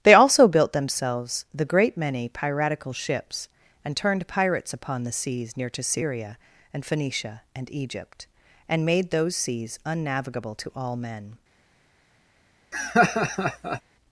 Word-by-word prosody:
They 210 - +13
also 265 +4 +11
built 160 -6 +4
themselves 125 -3 -2
the 155 - -2
great 185 - +3
many 130 -6 -3
piratical 145 0 -2
ships, - - -4 0.4
and 145 -1 -4
turned 195 -3 0
pirates 190 -3 0
upon 130 -4 -6
the 120 - -6
seas 120 -3 -4
near 125 -2 -5
to 130 - -7
Syria, 120 -5 -2 0.3
and 140 -2 -7
Phoenicia, 130 -7 -4
and 130 -2 -10
Egypt, 135 -4 -9 0.4
and 160 0 +1
made 175 +2 +2
those 165 +2 0
seas 115 -2 -3
unnavigable 135 -7 -4
to - - -9
all 125 -2 -6
men. 115 -2 -10
135 Hz, 130 wpm, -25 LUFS, 120-160 Hz, 0.4 s, They